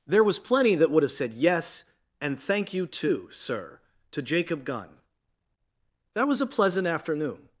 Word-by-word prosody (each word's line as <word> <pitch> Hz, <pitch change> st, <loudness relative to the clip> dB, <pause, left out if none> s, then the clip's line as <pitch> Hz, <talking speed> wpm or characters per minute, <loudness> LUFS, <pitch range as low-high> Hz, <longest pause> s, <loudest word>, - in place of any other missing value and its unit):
There 215 Hz, +3 st, +6 dB
was 200 Hz, -4 st, +2 dB
plenty 250 Hz, -5 st, +3 dB
that 165 Hz, 0 st, +4 dB
would 155 Hz, 0 st, +4 dB
have 140 Hz, -, +1 dB
said 115 Hz, -, -1 dB
yes, 170 Hz, +6 st, +2 dB, 0.3 s
and 140 Hz, -2 st, -4 dB
thank 200 Hz, +5 st, -2 dB
you 185 Hz, 0 st, -2 dB
too, -, -, -2 dB
sir, -, -, -3 dB, 0.3 s
to -, -, -5 dB
Jacob 165 Hz, -2 st, -1 dB
Gunn. 120 Hz, -, -7 dB, 1.2 s
That 245 Hz, +6 st, +1 dB
was 280 Hz, -2 st, +2 dB
a -, -, +2 dB
pleasant 195 Hz, -7 st, +2 dB
afternoon. 155 Hz, -2 st, -4 dB
175 Hz, 165 wpm, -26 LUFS, 150-205 Hz, 1.2 s, There